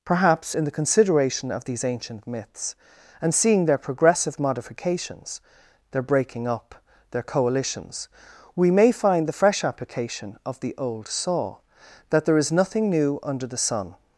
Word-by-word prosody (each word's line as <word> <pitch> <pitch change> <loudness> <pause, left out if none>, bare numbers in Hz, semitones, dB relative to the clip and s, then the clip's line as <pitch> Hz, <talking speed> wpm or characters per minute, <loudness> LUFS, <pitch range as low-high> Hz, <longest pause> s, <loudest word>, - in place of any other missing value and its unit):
Perhaps 170 -3 +2
in 160 - -1
the 145 - -3
consideration 150 - +3
of - - -6
these 125 -2 -5
ancient 120 -3 -6
myths, 115 -3 -7 0.5
and 165 -1 +1
seeing 210 -3 +5
their 145 -3 +4
progressive 155 +3 +2
modifications, 135 +6 -4 0.5
their 130 -1 -2
breaking 125 -3 -1
up, 120 -3 -5 0.4
their 120 0 -4
coalitions, 130 0 -2 0.5
we 180 0 +4
may 210 +6 +7
find 185 -8 +2
the 160 - -5
fresh 200 0 +4
application 120 -4 -6
of 130 -1 -8
the 125 - -6
old 115 -6 -6
saw, 175 -4 -2 0.5
that 155 -1 +3
there 160 -2 +4
is 150 0 +2
nothing 190 +5 +2
new 145 -5 +1
under 135 -3 -5
the 125 +1 -11
sun. 100 -7 -1
145 Hz, 150 wpm, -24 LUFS, 125-170 Hz, 0.5 s, may